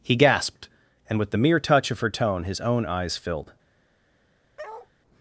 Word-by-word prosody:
He 125 - +2
gasped, 145 +2 +3 0.4
and 110 -1 -2
with 105 -1 -3
the 105 - -3
mere 150 +10 +4
touch 140 -4 +3
of - - -6
her 115 - 0
tone 100 -5 -2
his 95 +1 -6
own 120 -1 -1
eyes 90 -1 -4
filled. - - -8
115 Hz, 160 wpm, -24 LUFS, 100-130 Hz, 0.4 s, mere